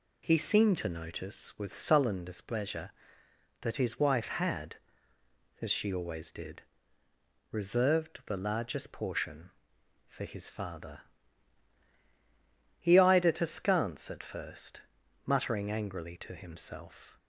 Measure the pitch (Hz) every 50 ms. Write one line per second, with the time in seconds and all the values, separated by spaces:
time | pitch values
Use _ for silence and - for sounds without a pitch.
0 | _ _ _ _ - - 165 156 - - - 208 226 214 185 - - 98 85 82
1 | 82 82 - - 92 98 - - - - - - 101 95 - - - - 156 147
2 | 135 117 98 92 87 92 87 - - - 120 110 104 - - 85 82 98 _ _
3 | - - - - - _ _ _ _ _ _ _ - 120 - - 131 113 - -
4 | 147 143 135 120 - - - - 180 185 113 78 76 78 - - _ _ _ _
5 | _ _ _ _ _ _ _ _ _ _ _ _ 117 107 - - - 101 92 90
6 | 87 85 80 80 78 - - - 82 78 80 - - _ _ _ _ _ _ _
7 | _ _ _ _ _ _ _ _ _ _ - 110 101 95 - 120 123 139 160 160
8 | 156 - _ - - - 104 92 95 104 107 113 123 - - 139 - - - -
9 | 110 95 85 - - 80 73 78 85 90 _ _ _ _ _ _ _ _ _ _
10 | _ _ - - 104 - - 92 - - - - 98 87 85 80 - 78 76 -
11 | - _ _ _ _ _ _ _ _ _ _ _ _ _ _ _ _ _ _ _
12 | _ _ _ _ _ _ _ _ _ _ _ _ _ _ _ _ _ 170 175 185
13 | 185 185 190 180 170 175 - - 175 - - - - - 190 170 120 90 78 69
14 | - - 87 78 - - - 85 78 78 - - - - - - - _ _ _
15 | _ _ _ _ _ - 139 131 - - 117 104 101 104 107 110 107 98 92 90
16 | 82 85 87 - - - 92 - 90 80 85 85 - - 82 80 82 87 - -
17 | - - - _ _